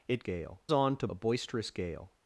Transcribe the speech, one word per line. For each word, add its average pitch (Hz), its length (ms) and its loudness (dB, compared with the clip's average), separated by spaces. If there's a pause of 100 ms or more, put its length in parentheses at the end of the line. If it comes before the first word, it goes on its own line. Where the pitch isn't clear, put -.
It 123 180 0
gale 90 500 -6
on 135 260 4
to 117 120 -2
a 87 60 -4
boisterous 113 560 0
gale. 87 420 -6 (120)